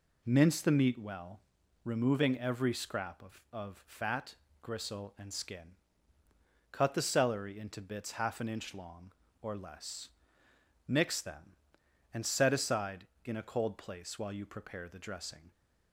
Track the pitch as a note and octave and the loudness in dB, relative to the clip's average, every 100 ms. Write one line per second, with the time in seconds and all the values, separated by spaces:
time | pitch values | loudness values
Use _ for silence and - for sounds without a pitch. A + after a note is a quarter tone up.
0 | _ _ - B2+ D#3+ - E3+ C#3+ C3 B2 | _ _ 4 8 8 6 4 6 6 2
1 | G#2 F#2+ F2 F#2+ _ _ _ _ A#2 A#2 | -6 -8 -10 -14 _ _ _ _ -4 2
2 | B2 C#3 C#3 B2+ B2 A#2+ B2+ A#2 - A2+ | 4 6 4 4 0 2 0 0 -4 -4
3 | F#2 F2 F#2+ - _ A#2 G2+ F#2 _ - | -4 -10 -18 -20 _ -8 -8 -10 _ -4
4 | G#2+ B2 - - _ _ - A2 - G2+ | -2 -2 -4 -20 _ _ -8 -6 -6 -8
5 | G2+ - G2+ - - F#2+ E2 F#2 _ _ | -8 -12 -10 -8 -8 -10 -14 -20 _ _
6 | _ _ _ _ _ _ _ - C#3 E3+ | _ _ _ _ _ _ _ 2 2 2
7 | - D3+ B2+ G#2 G2 G2+ G#2 - F#2+ G#2 | 2 4 4 2 -4 -8 -10 -10 -8 -8
8 | - - A2+ - A2+ A2 - G2 F2 E2+ | -6 -2 -2 -2 -4 -4 -6 -10 -12 -14
9 | F#2 _ _ _ A2 G#2 F2+ D2 - - | -20 _ _ _ -8 -6 -10 -12 -12 -12
10 | - _ _ _ _ _ _ _ - C3+ | -14 _ _ _ _ _ _ _ 0 2
11 | E3+ - F#2 D2 F2 _ _ _ _ _ | 2 -2 -6 -12 -18 _ _ _ _ _
12 | _ A#2 A2 - C3+ C3+ - A2+ G2 F#2+ | _ -6 -4 4 4 4 2 0 -2 -8
13 | - _ - A2 G#2 B2 A2 F#2+ - F2+ | -16 _ -6 -6 -2 0 0 -2 -12 -12
14 | E2+ - G#2 G2+ G2 G#2+ - F#2+ F2 F#2+ | -10 -8 -6 -6 -8 -12 -12 -12 -12 -12
15 | G#2+ F#2 - D#2 E2+ _ _ _ _ | -10 -8 -10 -12 -20 _ _ _ _